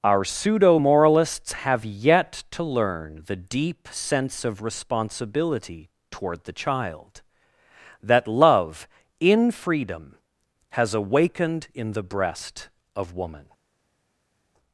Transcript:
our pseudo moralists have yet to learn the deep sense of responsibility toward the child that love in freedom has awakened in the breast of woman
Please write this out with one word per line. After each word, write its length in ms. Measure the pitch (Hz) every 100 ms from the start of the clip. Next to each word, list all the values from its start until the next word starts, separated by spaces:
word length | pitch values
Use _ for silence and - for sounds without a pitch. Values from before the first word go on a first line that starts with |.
our 200 | 104 101
pseudo 560 | 98 - 208 220 185 160
moralists 720 | 139 147 156 156 160 - -
have 320 | - 135 123
yet 600 | 110 101 127 175 165 - -
to 120 | -
learn 600 | 165 123 101 82 78 78 78
the 80 |
deep 540 | 95 90 127 160 156 -
sense 540 | - - 139 131 -
of 160 | 123 104
responsibility 1300 | 110 - - 117 110 - 113 127 170 127 - 82 76 _ _
toward 360 | - 95 85
the 80 | -
child 680 | - - 131 104 80 - - _ _ _ _ _ _ - -
that 240 | 104 120
love 640 | 113 113 160 113 82 78 - _ _ _
in 320 | 170 214 240
freedom 640 | - 180 156 110 82 71 _ _ _ _ _ _
has 220 | - 113
awakened 720 | 110 98 139 170 - 165 160 -
in 180 | 127 110
the 100 | 107
breast 680 | 95 101 90 80 - - - _ _
of 180 | - 87
woman 340 | 87 87 76 69 _ _ _ _ _ _ _ _ _ _ _ _